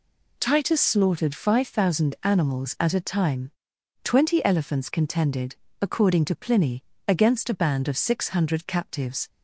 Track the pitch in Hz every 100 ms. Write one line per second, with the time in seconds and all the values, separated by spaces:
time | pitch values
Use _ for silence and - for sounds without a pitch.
0 | _ _ _ _ 233 294 - 320 - 208
1 | 190 170 151 - 214 226 262 - 190 160
2 | 147 - 196 196 143 131 135 - 170 185
3 | - 202 170 131 131 _ _ _ _ _
4 | - 254 311 330 208 175 147 135 - -
5 | 156 165 151 131 127 - - _ 202 -
6 | 202 170 151 170 - 233 143 123 _ -
7 | - 180 214 247 - 202 160 135 135 139
8 | - 240 - 180 160 160 - 175 - -
9 | 127 135 - _